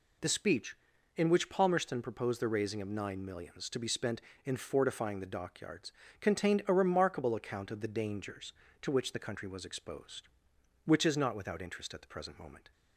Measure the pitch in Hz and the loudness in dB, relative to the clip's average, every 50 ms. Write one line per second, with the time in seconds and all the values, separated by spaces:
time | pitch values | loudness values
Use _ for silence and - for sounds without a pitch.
0 | _ _ _ _ - 151 - - _ 214 160 113 - - - _ _ _ _ _ | _ _ _ _ -2 -2 -2 2 _ 4 4 4 2 -6 -16 _ _ _ _ _
1 | _ _ _ - 165 165 170 175 - - - - 190 185 175 160 - - 131 123 | _ _ _ 0 4 6 6 4 4 0 2 4 4 4 4 2 0 -2 -4 -4
2 | 117 120 104 - 123 123 120 - 127 113 110 104 104 98 107 107 98 98 104 107 | -4 -4 -4 -2 0 0 0 2 0 2 2 2 0 0 -2 -4 -4 -4 -4 -4
3 | 104 101 95 95 95 95 92 85 87 - - 92 - - - 120 117 110 - - | -2 -4 -4 -4 -6 -8 -8 -10 -12 -12 -12 -12 -10 -6 -6 -4 -2 -2 -2 0
4 | - 120 113 - - - - _ _ 139 131 120 - - - 139 135 131 - - | 0 0 -2 -2 -6 -20 -20 _ _ -4 -4 -4 -4 2 4 4 4 4 2 0
5 | 117 107 101 95 95 92 98 95 90 90 _ - - - 82 92 - - _ - | -2 -2 -2 -4 -6 -6 -6 -6 -6 -8 _ -14 -12 -12 -12 -14 -16 -20 _ -20
6 | - - - _ - 214 202 - - 202 208 202 - - 185 185 196 185 180 185 | -20 -20 -20 _ 2 2 2 4 4 4 4 4 4 4 4 4 6 6 6 6
7 | 185 185 - - 123 120 113 104 - - 110 98 98 - 113 107 110 110 104 113 | 4 4 4 0 0 0 0 0 -4 -6 -6 -6 -6 -6 -6 -6 -6 -4 -2 -2
8 | 110 107 104 101 90 - - - - - _ _ - - _ _ - 180 143 127 | -2 -2 -4 -4 -6 -10 -12 -14 -16 -18 _ _ -20 -20 _ _ -2 2 2 2
9 | - - - 123 - - 104 - - 95 95 95 90 - - - _ - 78 71 | 0 0 -8 -6 -6 -6 -8 -6 -8 -8 -8 -8 -10 -10 -12 -12 _ -8 -10 -10
10 | - - - - _ - _ _ _ _ _ _ _ _ _ _ _ - 156 151 | -10 -14 -16 -16 _ -18 _ _ _ _ _ _ _ _ _ _ _ 4 4 6
11 | - 165 139 147 139 123 104 104 92 - 92 101 92 87 - - - - - - | 6 2 2 2 0 0 -2 -4 -6 -6 -6 -6 -8 -10 -10 -12 -12 -12 -12 -12
12 | - _ - - 78 - 78 - 85 73 67 76 _ - _ _ _ _ _ | -14 _ -12 -10 -10 -10 -14 -14 -16 -16 -16 -18 _ -20 _ _ _ _ _